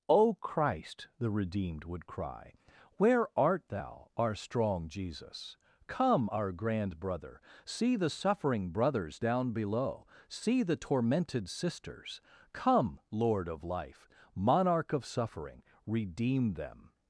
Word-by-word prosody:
"O 225 +2 +8
Christ!" 420 -4 -2
the 120 -3 0
redeemed 95 -6 -3
would 85 -1 -10
cry, - - -9 0.4
"where 230 +3 +6
art 190 -2 +4
thou, - - -9
our 115 -1 +2
strong 100 -4 -1
Jesus? 85 -2 -9 0.3
Come, 245 - +3
our 105 -3 -1
grand 105 -3 -2
brother. 90 -5 -7 0.2
See 245 +2 +1
the 170 -8 +1
suffering 140 - 0
brothers 80 -1 0
down 120 +1 0
below! 110 +4 -2 0.2
See 240 +3 +1
the 160 -7 +1
tormented 130 - 0
sisters! 175 - -6 0.3
Come, 255 -3 +3
Lord 110 -5 +1
of 80 -1 -8
Life! 85 -6 -7 0.3
Monarch 165 - +4
of 145 -7 -1
Suffering! 120 -3 -6 0.2
Redeem 115 +3 0
them. 85 - -11
115 Hz, 125 wpm, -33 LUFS, -, 0.4 s, O